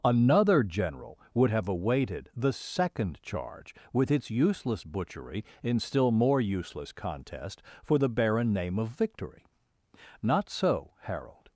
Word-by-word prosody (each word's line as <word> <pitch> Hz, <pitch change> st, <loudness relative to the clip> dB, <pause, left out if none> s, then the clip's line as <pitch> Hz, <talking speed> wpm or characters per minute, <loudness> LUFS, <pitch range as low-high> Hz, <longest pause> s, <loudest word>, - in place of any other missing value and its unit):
Another 140 Hz, -, +6 dB
general 90 Hz, -, -5 dB
would 125 Hz, 0 st, +4 dB
have 110 Hz, -4 st, 0 dB
awaited 115 Hz, +8 st, -1 dB
the 135 Hz, +3 st, +1 dB
second 115 Hz, -, -3 dB
charge -, -, -9 dB, 0.2 s
with 130 Hz, +2 st, +2 dB
its 145 Hz, -4 st, +1 dB
useless 125 Hz, -, +1 dB
butchery 80 Hz, +4 st, -8 dB, 0.2 s
in 120 Hz, 0 st, +1 dB
still 130 Hz, +2 st, +2 dB
more 125 Hz, +4 st, +4 dB
useless 100 Hz, -5 st, -4 dB
contest -, -, -9 dB, 0.2 s
for 150 Hz, -1 st, +3 dB
the 135 Hz, -1 st, +3 dB
barren 115 Hz, 0 st, +2 dB
name 90 Hz, 0 st, -1 dB
of 110 Hz, 0 st, -2 dB
victory. 215 Hz, -, -5 dB, 0.8 s
Not -, -, +2 dB
so -, -, 0 dB
Harold. -, -, -10 dB
120 Hz, 135 wpm, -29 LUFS, 105-135 Hz, 0.8 s, Another